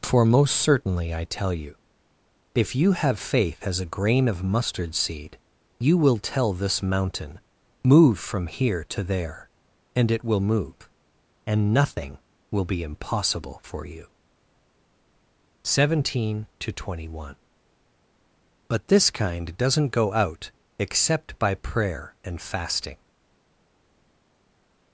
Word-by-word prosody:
For 120 Hz, -2 st, +4 dB
most 125 Hz, +3 st, +5 dB
certainly 90 Hz, -, +2 dB
I 80 Hz, -, -5 dB
tell 95 Hz, +2 st, -3 dB
you, 75 Hz, -3 st, -9 dB, 0.8 s
if -, -, 0 dB
you 180 Hz, +9 st, +4 dB
have 140 Hz, -, 0 dB
faith 85 Hz, -4 st, -1 dB
as 95 Hz, -2 st, -1 dB
a 95 Hz, -, -4 dB
grain 110 Hz, +9 st, +1 dB
of 95 Hz, -6 st, -2 dB
mustard 95 Hz, -5 st, -2 dB
seed, 80 Hz, -2 st, -2 dB, 0.4 s
you 150 Hz, +9 st, +4 dB
will 140 Hz, -7 st, +4 dB
tell 110 Hz, 0 st, -1 dB
this 95 Hz, +1 st, -1 dB
mountain, 95 Hz, -1 st, -3 dB, 0.4 s
'Move 135 Hz, -, +8 dB
from 90 Hz, -3 st, -5 dB
here 95 Hz, -3 st, -2 dB
to 100 Hz, -, -5 dB
there,' 90 Hz, -4 st, -5 dB, 0.5 s
and 120 Hz, -2 st, +3 dB
it 115 Hz, +1 st, 0 dB
will 110 Hz, -4 st, 0 dB
move; 105 Hz, -4 st, -3 dB, 0.6 s
and 105 Hz, 0 st, +1 dB
nothing 90 Hz, -, 0 dB, 0.3 s
will 100 Hz, -2 st, -1 dB
be 90 Hz, -1 st, -3 dB
impossible 75 Hz, -2 st, -3 dB
for -, -, -10 dB
you. -, -, -15 dB, 1.6 s
Seventeen 130 Hz, -8 st, +1 dB
to -, -, -5 dB
twenty 80 Hz, -1 st, -9 dB
one 75 Hz, -3 st, -12 dB, 1.3 s
But 110 Hz, -2 st, -3 dB
this 200 Hz, 0 st, +7 dB
kind 85 Hz, -5 st, -5 dB
doesn't 135 Hz, +3 st, +2 dB
go 110 Hz, -4 st, 0 dB
out 105 Hz, -8 st, -2 dB, 0.3 s
except 160 Hz, -1 st, +1 dB
by 100 Hz, -4 st, +1 dB
prayer -, -, -4 dB
and 85 Hz, -2 st, -9 dB
fasting." -, -, -4 dB
105 Hz, 125 wpm, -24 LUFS, 90-125 Hz, 1.6 s, Move